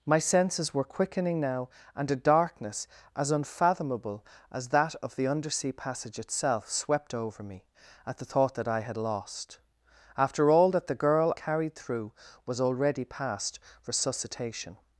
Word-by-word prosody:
My 155 Hz, +1 st, +6 dB
senses 175 Hz, +1 st, +3 dB
were 135 Hz, -1 st, -3 dB
quickening 185 Hz, -3 st, 0 dB
now, 130 Hz, -3 st, -2 dB, 0.3 s
and 140 Hz, 0 st, -3 dB
a 140 Hz, -, +3 dB
darkness 140 Hz, -7 st, +2 dB, 0.3 s
as 140 Hz, +1 st, 0 dB
unfathomable 145 Hz, -, 0 dB, 0.3 s
as 125 Hz, -1 st, -7 dB
that 150 Hz, +3 st, +4 dB
of -, -, -9 dB
the 130 Hz, 0 st, 0 dB
undersea 150 Hz, -1 st, -1 dB
passage 125 Hz, -3 st, -8 dB
itself 110 Hz, -, -1 dB
swept 145 Hz, -2 st, 0 dB
over 110 Hz, -2 st, -6 dB
me 95 Hz, -2 st, -14 dB, 0.4 s
at -, -, -7 dB
the -, -, -10 dB
thought 135 Hz, -1 st, +2 dB
that 115 Hz, 0 st, -4 dB
I 115 Hz, -1 st, +1 dB
had 115 Hz, 0 st, -8 dB
lost, 110 Hz, -3 st, -5 dB, 0.6 s
after 135 Hz, +2 st, +4 dB
all 175 Hz, +4 st, +8 dB
that 180 Hz, -2 st, 0 dB
the 145 Hz, -, -2 dB
girl 155 Hz, +5 st, +4 dB
carried 155 Hz, 0 st, -2 dB
through 115 Hz, -9 st, -6 dB, 0.3 s
was 125 Hz, +1 st, -4 dB
already 130 Hz, +1 st, +1 dB
past -, -, -4 dB, 0.3 s
resuscitation. 115 Hz, -2 st, -3 dB
140 Hz, 150 wpm, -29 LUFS, 120-155 Hz, 0.6 s, all